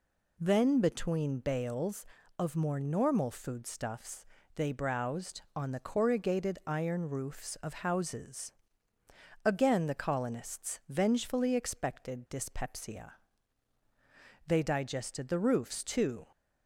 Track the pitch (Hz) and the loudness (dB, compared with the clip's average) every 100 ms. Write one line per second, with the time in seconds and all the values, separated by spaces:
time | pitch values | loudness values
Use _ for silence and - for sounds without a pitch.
0 | _ _ _ _ 170 202 254 277 175 - | _ _ _ _ 4 6 6 6 4 2
1 | 175 165 147 135 139 131 123 120 180 208 | 0 2 2 0 0 0 0 -2 -2 -4
2 | - - - - 175 160 156 139 139 165 | -14 -20 -16 -4 0 2 2 0 0 4
3 | 277 254 127 - - 123 117 - 113 113 | 4 4 2 -4 -8 -6 -8 -6 -6 -6
4 | - - - - _ - 147 135 139 123 | -12 -16 -16 -20 _ -4 -4 -2 -2 0
5 | 123 156 180 - - - 135 127 - 208 | 0 -2 -6 -14 -10 -6 -4 -4 -2 2
6 | 233 240 185 185 190 185 - 151 165 175 | 4 4 2 2 0 -4 -4 -2 0 -2
7 | 165 139 135 - - - 156 - 180 180 | -2 -4 -4 -8 -12 -8 -8 -4 0 0
8 | 170 117 - 135 - _ _ _ _ _ | -2 -6 -10 -14 -14 _ _ _ _ _
9 | - - - - 214 196 262 214 156 139 | -20 -20 -20 -2 0 4 4 4 2 -2
10 | - 139 123 117 - - - - - 139 | 0 0 0 -6 -10 -10 -10 -10 -6 2
11 | 202 240 - 254 247 247 - - 135 - | 4 2 0 0 2 0 -2 -4 -4 -4
12 | - 127 123 135 - - 127 - - 107 | -10 -10 -6 -6 -4 -4 -4 -6 -10 -12
13 | - - _ _ _ _ _ _ _ _ | -14 -20 _ _ _ _ _ _ _ _
14 | _ - - - - 165 151 143 135 131 | _ -20 -20 -20 0 2 2 0 0 -6
15 | - - 131 175 226 214 - - - - | -6 -8 -2 2 4 4 2 -8 -4 0
16 | 175 123 - _ _ _ | 0 0 -12 _ _ _